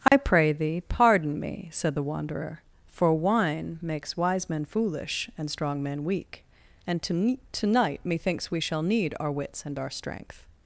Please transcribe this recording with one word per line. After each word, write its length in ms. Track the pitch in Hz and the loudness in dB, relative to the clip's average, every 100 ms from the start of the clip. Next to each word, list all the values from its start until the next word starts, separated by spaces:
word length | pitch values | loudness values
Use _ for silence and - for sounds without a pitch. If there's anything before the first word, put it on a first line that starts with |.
"I 140 | - 277 | 6 6
pray 340 | - 175 151 | 6 4 4
thee, 300 | 151 156 170 | 2 -2 -2
pardon 580 | - - 240 202 151 151 | -6 4 6 6 2 -4
me," 300 | - - 165 | -4 -8 -12
said 240 | - 160 | -2 -2
the 100 | 143 | -2
Wanderer, 580 | 143 156 151 151 151 160 - _ - | -4 -4 -4 -6 -8 -10 -18 _ -20
"for 260 | - 170 | 2 4
wine 680 | 160 175 226 175 160 165 165 | 4 4 2 2 -2 -6 -6
makes 340 | 165 151 - | -6 -6 -6
wise 320 | - 175 185 - | -2 0 0 -2
men 160 | 156 | -4
foolish 680 | 147 220 226 151 - - - - | -2 0 0 -2 -6 -6 -6 -6
and 100 | 151 | -8
strong 320 | - 147 143 | -4 -4 -2
men 220 | 143 143 | -4 -4
weak, 420 | 151 190 - - _ _ - - | -2 -4 -4 -20 _ _ -20 -14
and 160 | - 170 | -4 -4
to 380 | - 170 220 254 - | 0 0 2 0 -6
to 140 | - 208 | -2 2
night 340 | 240 185 139 | 4 2 0
methinks 480 | 175 165 190 170 - | -2 0 0 -2 -4
we 80 | 170 | -4
shall 240 | - 156 | -2 -2
need 320 | 165 226 165 - | 2 2 0 -2
our 120 | 151 | -4
wits 340 | 143 - - | -4 -6 -8
and 140 | 151 139 | -8 -6
our 100 | 135 | -6
strength." 540 | - - - - - - - | -8 -10 -10 -14 -18 -20 -20